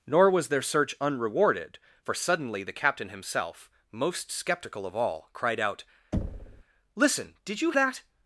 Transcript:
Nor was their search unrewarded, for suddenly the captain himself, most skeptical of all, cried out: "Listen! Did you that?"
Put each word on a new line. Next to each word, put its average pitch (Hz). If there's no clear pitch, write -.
Nor 180
was 180
their 139
search 147
unrewarded, 123
for 110
suddenly 123
the 98
captain 135
himself, 95
most 139
skeptical -
of 87
all, 101
cried 117
out: 104
"Listen! 202
Did 208
you 320
that?" 269